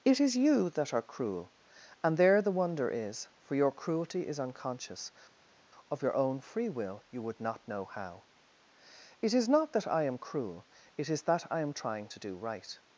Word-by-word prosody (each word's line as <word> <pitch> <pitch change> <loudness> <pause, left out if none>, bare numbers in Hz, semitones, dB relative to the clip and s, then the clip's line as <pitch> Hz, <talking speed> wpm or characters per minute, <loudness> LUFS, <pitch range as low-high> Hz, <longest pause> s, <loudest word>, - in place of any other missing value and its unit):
"It 265 +2 +7
is 280 -3 +5
you 250 - +5
that 150 -3 -1
are 115 - +2
cruel, 95 -9 -5 0.5
and 160 -1 +4
there 190 +3 +9
the 205 -3 +1
wonder 170 -8 +1
is, 110 0 -5
for - - -9
your 140 0 +5
cruelty 165 +5 -2
is 150 -1 -5
unconscious, 130 -1 -6 0.8
of - - -5
your - - +2
own 135 0 +2
free 225 - -3
will 100 - -6
you 125 -2 -8
would 115 0 -6
not 115 0 -5
know 100 -2 -5
how." 95 -1 -11 1.0
"It 220 0 +3
is 250 -1 +4
not 305 +2 +5
that 220 -3 +1
I 160 - +2
am 130 -3 -1
cruel, 105 - -6 0.3
it 150 +1 -3
is 155 -2 0
that 170 0 +1
I 165 - +1
am 145 -1 -2
trying 105 -6 -5
to 100 - -13
do 100 -3 -8
right. 110 +3 -7
145 Hz, 195 wpm, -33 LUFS, 115-180 Hz, 1.0 s, there